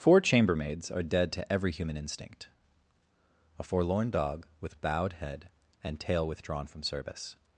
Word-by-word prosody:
Four 175 +4 +11
Chambermaids 85 - +4
are 90 - -2
dead 90 +1 +2
to - - -3
every 95 -2 +2
human 80 -1 -5
instinct." 75 0 -9 1.1
"A - - -5
forlorn 95 +6 +1
dog, 75 0 -1
with - - -10
bowed 85 +5 0
head, 75 -5 -10 0.3
and 75 0 -6
tail 85 -1 +1
withdrawn 75 -2 -6
from 75 0 -16
service." 70 -2 -5
80 Hz, 150 wpm, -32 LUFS, 75-90 Hz, 1.1 s, Four